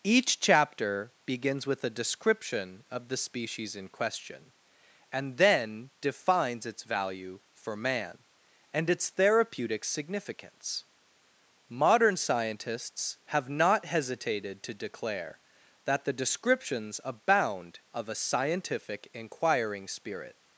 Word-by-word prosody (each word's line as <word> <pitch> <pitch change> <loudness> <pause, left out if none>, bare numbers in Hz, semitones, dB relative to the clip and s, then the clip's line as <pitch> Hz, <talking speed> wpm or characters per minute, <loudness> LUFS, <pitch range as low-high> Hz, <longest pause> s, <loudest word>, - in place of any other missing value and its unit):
Each 235 +5 +6
chapter 120 -7 +4
begins 135 +1 -2
with 135 -1 -1
a - - 0
description 115 - -1
of 125 0 -8
the 130 - -3
species 115 -5 -4
in 95 -1 -11
question, - - -6 0.6
and 130 -1 -4
then 130 - +5
defines 140 -5 +1
its 115 -1 -8
value 95 -1 -4
for 110 - -8
man 115 -3 -3 0.5
and 160 +3 0
its 180 - +2
therapeutic 190 - +3
significance. 190 +7 -5 0.8
Modern 195 - +6
scientists 115 -3 -2
have 150 -4 0
not 165 +9 +4
hesitated 125 - -3
to - - -7
declare - - -7 0.5
that 140 +1 0
the 140 - 0
descriptions 130 - 0
abound 120 - +1
of - - -6
a - - -5
scientific 155 - -2
inquiring 110 - -1
spirit. - - -9
125 Hz, 110 wpm, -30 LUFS, 110-160 Hz, 0.8 s, Each